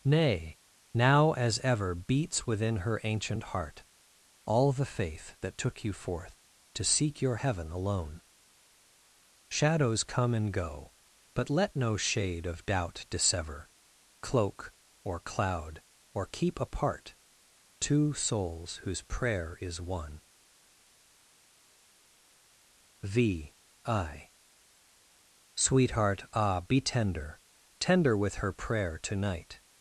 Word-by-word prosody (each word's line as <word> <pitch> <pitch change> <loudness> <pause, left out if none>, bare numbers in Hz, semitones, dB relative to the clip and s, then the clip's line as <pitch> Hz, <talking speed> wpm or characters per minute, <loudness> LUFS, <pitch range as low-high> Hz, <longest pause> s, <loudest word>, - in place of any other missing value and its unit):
Nay, 135 - +3 0.4
now 145 +6 +7
as 120 -3 +2
ever 120 -8 +1
Beats 130 - 0
within 110 0 0
her 110 +2 -1
ancient 110 0 -2
heart 90 -8 -7 0.6
All 125 +6 +5
the 140 +1 -1
faith 80 -9 -6
that - - -7
took - - -3
you - - -2
forth - - -8 0.4
to - - -4
seek 150 0 +4
your 130 -2 +2
heaven 105 - -2
alone: 90 -3 -4 1.3
Shadows 145 -8 +3
come 120 -2 +1
and 105 -3 0
go; 85 -8 -6 0.4
but 125 +3 -2
let 185 +7 +2
no 115 -6 +1
shade 95 -4 0
of 85 -1 -7
doubt 90 -5 -2
dissever, - - +2 0.5
Cloak, - - -1 0.3
or - - -5
cloud, 85 -4 -4 0.3
or - - -4
keep 175 +1 -2
apart - - -3 0.7
Two 150 0 +4
souls 90 -9 -2
whose 90 -5 -4
prayer 90 - -3
is 90 -1 -7
one. 85 -4 -8 2.8
V 100 -7 0 0.3
I - - -3 1.3
Sweetheart, 115 -7 +4
ah, 100 -5 +2
be 130 +10 +3
tender 90 - -2 0.4
Tender 175 - +5
with 100 -2 0
her 100 -2 -2
prayer 100 -8 -2
to 105 - -4
night! 95 -4 -4
105 Hz, 115 wpm, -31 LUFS, 90-125 Hz, 2.8 s, now